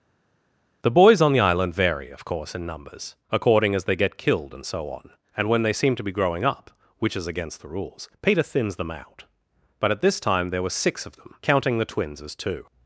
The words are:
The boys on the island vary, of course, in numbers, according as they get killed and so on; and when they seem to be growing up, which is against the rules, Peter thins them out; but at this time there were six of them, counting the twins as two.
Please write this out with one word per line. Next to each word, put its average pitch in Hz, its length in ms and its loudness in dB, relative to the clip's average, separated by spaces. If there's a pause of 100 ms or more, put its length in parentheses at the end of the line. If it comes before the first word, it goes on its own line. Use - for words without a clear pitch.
(840)
The 117 80 2
boys 185 300 8
on 151 100 6
the 131 80 4
island 90 360 2
vary, 78 340 0
of - 140 -18
course, 80 320 -8
in 87 100 -8
numbers, 76 500 -12 (140)
according 107 460 4
as 92 80 -2
they 98 120 0
get 95 220 -2
killed 82 340 -2
and - 140 -14
so 78 240 -6
on; - 220 -12 (260)
and 104 100 0
when 117 140 2
they 110 120 0
seem 131 200 2
to 107 100 -6
be 101 60 -4
growing 90 340 -2
up, - 280 -4 (260)
which 110 180 -2
is 87 120 -4
against 82 340 -8
the - 60 -16
rules, 82 420 -10 (120)
Peter 185 200 2
thins 110 360 -2
them 82 120 -4
out; - 360 -14 (520)
but 104 140 2
at 107 100 -2
this 196 180 2
time 90 300 0
there 92 140 -2
were 92 100 -2
six - 320 -2
of - 120 -16
them, - 220 -20
counting 139 380 2
the 113 80 0
twins 76 340 -6
as 73 140 -12
two. 82 320 -6 (200)